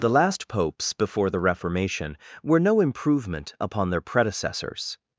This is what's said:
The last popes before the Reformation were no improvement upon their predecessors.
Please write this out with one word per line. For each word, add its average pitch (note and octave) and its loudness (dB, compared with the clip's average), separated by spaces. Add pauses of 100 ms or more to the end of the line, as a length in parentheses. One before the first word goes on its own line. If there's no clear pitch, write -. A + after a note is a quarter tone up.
The A#2 2
last D#3+ 2
popes E2+ -2
before G2+ 0
the F#2 0
Reformation F2 -2 (260)
were D#3+ 4
no G#3 4
improvement B2+ 0
upon G2 -2
their F2 0
predecessors. - -4 (200)